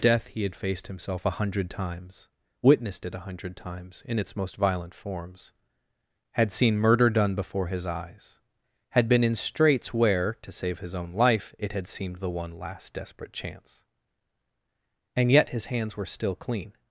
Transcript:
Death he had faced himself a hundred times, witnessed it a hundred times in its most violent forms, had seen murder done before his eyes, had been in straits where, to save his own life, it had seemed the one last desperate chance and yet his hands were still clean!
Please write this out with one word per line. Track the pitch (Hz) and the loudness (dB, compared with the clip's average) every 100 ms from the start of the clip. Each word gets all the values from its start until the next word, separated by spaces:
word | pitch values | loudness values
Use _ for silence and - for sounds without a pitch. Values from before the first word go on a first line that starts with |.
Death | 120 117 - | 4 2 0
he | 113 | -4
had | 98 | -4
faced | - 98 92 - | -2 -4 -4 -6
himself | 92 - 92 98 | -10 -6 -2 -2
a | - | 0
hundred | 104 98 92 | -2 0 -4
times, | - 92 87 92 - - _ _ _ | -4 -6 -6 -12 -18 -20 _ _ _
witnessed | 127 151 113 - | 6 6 2 -6
it | 92 | -8
a | 98 | -8
hundred | 98 92 90 | -8 -8 -10
times | 90 92 90 90 - - | -10 -10 -10 -12 -16 -4
in | 113 | -4
its | 98 | -2
most | - 95 - | -4 -6 0
violent | 98 90 87 | 0 0 -6
forms, | - 101 90 87 92 - _ _ _ _ _ _ _ _ | -10 -8 -8 -8 -14 -20 _ _ _ _ _ _ _ _
had | - 110 | 0 0
seen | - 120 107 | 4 2 4
murder | 110 113 120 | 4 6 6
done | 110 104 | 4 2
before | 95 95 98 87 | 0 -4 -4 -2
his | 90 | -4
eyes, | 87 85 87 - - - _ _ _ _ _ | -4 -6 -8 -16 -20 -20 _ _ _ _ _
had | 127 113 | 2 4
been | 120 | 4
in | 117 | 4
straits | 117 - - 156 135 - | 0 -4 2 4 4 0
where, | 117 113 92 92 113 | 2 4 4 0 -4
to | - | -12
save | - 90 90 | -4 -4 -4
his | 87 | -6
own | 90 85 | -6 -6
life, | 92 123 110 - - | 2 4 4 -2 -6
it | 101 | -4
had | 101 90 | -4 -6
seemed | - 92 90 | -6 -6 -4
the | 92 | -4
one | 87 85 82 | -4 -6 -8
last | 87 92 - | -10 -10 -10
desperate | - - - - | -10 -10 -12 -12
chance | - - - - - _ _ _ _ _ _ _ _ _ _ _ _ _ | -10 -10 -12 -20 -20 _ _ _ _ _ _ _ _ _ _ _ _ _
and | - 123 | 0 6
yet | 143 147 | 6 4
his | 120 | -4
hands | - 120 110 104 | -4 -4 -4 -6
were | |
still | 95 - 107 | -6 -2 -4
clean! | 92 - 117 87 _ _ | -4 -4 -6 -6 _ _